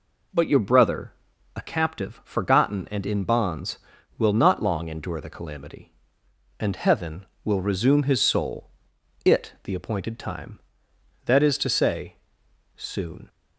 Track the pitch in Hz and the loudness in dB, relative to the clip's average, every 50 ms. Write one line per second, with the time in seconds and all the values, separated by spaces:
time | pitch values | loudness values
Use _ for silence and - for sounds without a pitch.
0 | _ _ _ _ _ _ - 175 170 - 151 131 101 98 123 127 117 90 78 - | _ _ _ _ _ _ 0 0 2 4 2 2 2 4 6 6 6 4 2 -6
1 | - - _ _ _ _ _ _ _ _ _ - - - - 160 160 160 - - | -8 -12 _ _ _ _ _ _ _ _ _ -14 -14 -6 -2 -2 -2 -2 -2 -6
2 | 98 95 - - _ - - 113 95 - 131 147 135 - 104 98 82 - 104 101 | -8 -8 -8 -18 _ -6 -4 -4 2 4 4 4 4 2 -2 -6 -4 -4 -6 -4
3 | 92 107 104 101 95 101 117 120 107 92 80 78 87 - - - _ - - _ | -2 -2 -2 -2 0 2 2 2 2 0 -2 -4 -8 -10 -12 -14 _ -20 -20 _
4 | _ _ _ - 110 107 101 110 143 180 185 - - 101 85 80 85 80 80 80 | _ _ _ 0 2 2 4 4 4 4 2 2 0 0 0 -2 -4 -6 -6 -6
5 | 80 92 82 78 76 80 - - 85 78 76 71 65 73 - - - _ _ _ | -6 -6 -6 -6 -8 -10 -10 -10 -10 -8 -8 -10 -12 -14 -14 -16 -18 _ _ _
6 | _ _ _ _ _ _ _ _ _ _ _ _ 107 101 95 - - 190 165 104 | _ _ _ _ _ _ _ _ _ _ _ _ -2 -2 -2 0 2 2 2 2
7 | 90 82 78 87 95 _ _ _ _ 107 104 95 90 101 98 92 110 131 143 147 | 0 -8 -8 -10 -14 _ _ _ _ 0 0 2 2 0 0 2 4 4 4 4
8 | 135 143 135 120 - - - 92 78 65 57 52 - - _ _ _ _ _ _ | 2 0 0 0 0 0 0 0 -2 -2 -6 -10 -12 -16 _ _ _ _ _ _
9 | _ _ _ _ _ 185 156 - - - - _ _ - 95 90 - - 110 98 | _ _ _ _ _ 4 4 4 2 -10 -20 _ _ -6 -6 -6 -4 -4 -4 -2
10 | 92 113 113 - - 101 90 - 73 - 107 - _ _ _ _ _ _ _ _ | -2 -6 -8 -6 -8 -8 -8 -8 -10 -14 -16 -18 _ _ _ _ _ _ _ _
11 | _ _ _ _ _ - 123 139 147 147 135 - - 131 - - 147 117 87 82 | _ _ _ _ _ 2 4 4 4 2 2 0 -2 -4 0 0 0 0 0 -2
12 | 87 98 _ _ _ _ _ _ _ _ _ _ _ _ _ - - - - 104 | -8 -10 _ _ _ _ _ _ _ _ _ _ _ _ _ -16 -14 -8 -6 -4
13 | 90 82 76 - - - _ _ _ _ _ | -4 -4 -8 -12 -16 -20 _ _ _ _ _